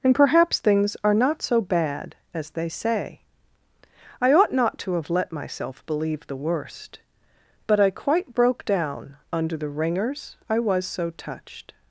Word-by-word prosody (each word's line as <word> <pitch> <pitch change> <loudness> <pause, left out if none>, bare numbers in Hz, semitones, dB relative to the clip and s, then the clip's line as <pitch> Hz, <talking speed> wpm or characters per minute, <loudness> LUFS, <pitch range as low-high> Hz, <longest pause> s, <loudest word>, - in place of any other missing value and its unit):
And 260 -1 +5
perhaps 320 +4 +6
things 205 -1 +2
are 210 0 +4
not 260 +9 +2
so 235 -2 +2
bad 170 -7 -2 0.2
as 155 -2 -6
they 165 0 -4
say. 225 +6 -3 1.0
I 255 +2 +5
ought 390 +7 +6
not 250 -4 +1
to 185 - -4
have 165 -4 -3
let 180 +1 0
myself 145 -3 -8
believe 155 0 -3
the 140 - -6
worst. 155 +3 -6 0.7
But 210 -1 +4
I 200 -1 +6
quite 285 - -1
broke 245 0 +2
down 155 - -3
under 160 0 -2
the 150 -1 -5
ringers 175 - -3
I 220 +1 +2
was 190 -5 0
so 170 -2 -4
touched." 165 - -12
190 Hz, 160 wpm, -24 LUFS, 160-240 Hz, 1.0 s, perhaps